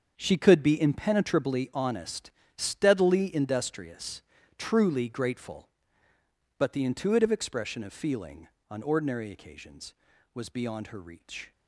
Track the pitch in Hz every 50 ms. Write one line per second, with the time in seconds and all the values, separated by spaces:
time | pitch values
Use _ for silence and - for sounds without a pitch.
0 | _ _ _ _ - - 196 156 - 208 185 156 131 151 151 156 160 147 135 -
1 | - 214 214 208 - - - 160 131 135 131 127 131 - - 143 131 127 117 92
2 | 82 - - - _ - _ _ _ _ _ - - - - _ - 196 196 190
3 | 185 180 185 190 196 185 - 151 139 127 131 123 - - - - 90 82 85 -
4 | - - - - _ _ _ _ _ _ _ - - - 226 226 214 185 147 127
5 | 120 117 117 135 131 123 123 - - - 80 76 _ _ _ _ _ _ _ _
6 | _ _ _ _ _ _ _ _ _ _ _ _ 143 - - 143 135 127 127 -
7 | - 196 220 233 220 220 220 - - - - 120 107 - - 120 107 98 - -
8 | - 160 135 110 90 73 73 76 82 _ _ _ _ _ 104 107 113 143 156 160
9 | 156 139 123 120 110 104 95 - - 87 73 71 - 76 71 73 - - _ _
10 | _ _ _ _ _ _ _ 123 113 - _ 127 120 117 110 110 107 - 117 101
11 | 87 85 85 82 _ - - - - - _ _ _